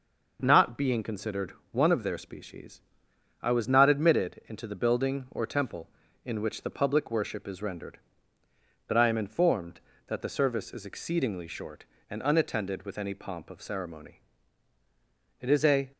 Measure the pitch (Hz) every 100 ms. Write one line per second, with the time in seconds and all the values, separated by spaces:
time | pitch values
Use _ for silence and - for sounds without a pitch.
0 | _ _ _ _ 127 156 - 120 139 120
1 | 110 104 110 98 92 - _ 113 160 151
2 | 101 85 - 87 - 92 101 - _ _
3 | _ _ _ _ 120 120 110 135 139 143
4 | 165 123 92 - - 110 107 98 117 123
5 | 135 135 127 - 113 143 135 85 82 _
6 | _ _ 127 110 107 - - - 139 143
7 | - 113 101 104 104 92 104 87 80 -
8 | _ _ _ _ _ _ _ _ - 113
9 | 117 113 101 - 175 113 87 - _ _
10 | _ 107 101 - 139 113 - 113 98 -
11 | - 170 127 92 82 - 82 76 - _
12 | _ 107 143 160 156 113 95 92 101 104
13 | 101 95 - 87 - 90 - 98 87 80
14 | 76 78 _ _ _ _ _ _ _ _
15 | _ _ _ _ 123 143 151 139 135